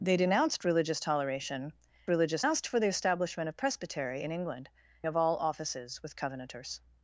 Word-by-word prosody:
They 185 -1 +5
denounced 195 - +4
religious 165 -3 +3
toleration, 140 -1 -2 0.4
religious 165 0 +3
asked 305 +3 +3
for 240 - +2
the 215 - +4
establishment 180 -4 +1
of 155 - -9
Presbytery 150 - -2
in 150 - -4
England, 165 -7 -6 0.4
of 160 - -1
all 165 0 +4
offices 155 -6 -3
with 155 - -12
Covenanters. 130 - -7
160 Hz, 155 wpm, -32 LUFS, 140-180 Hz, 0.4 s, They